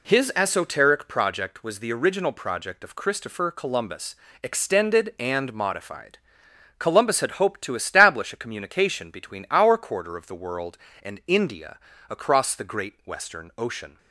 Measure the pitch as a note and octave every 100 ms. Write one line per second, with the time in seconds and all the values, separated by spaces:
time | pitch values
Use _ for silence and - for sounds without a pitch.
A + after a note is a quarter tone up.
0 | - A#3+ C4 F3 F#3+ F#3+ E3 D3+ C#3 D3
1 | - B2+ G2 F#2 F#2+ - A2+ G2+ A#2 A#2
2 | D3+ F#3+ E3 A2 G2+ F2 F#2 F2+ F#2 -
3 | - G3+ - - F3 - C#3 B2 G#2+ D#2+
4 | - - - - B2+ - - F#3+ G#3+ A3+
5 | G#3+ - B2 C3+ C3+ G#2+ G2+ E2+ - -
6 | - - _ _ _ _ _ _ E3 F3
7 | A#3 - C3 - F#3+ - - A#2+ - F#3+
8 | G3+ B2+ - - A#2 G#2+ G2 F#3 G3 -
9 | E2+ F2+ - G2 G2 D#3+ A3 A3+ - G2+
10 | E2+ E2+ - F2+ F2+ F2 F2 - - -
11 | G2+ G2+ - G3 F#3 F2+ D#2 - _ -
12 | - G#2+ - C#3 - - G#2 G#2+ F#2+ _
13 | - E2 - E2 E2 - A#2 - D2 C#2
14 | _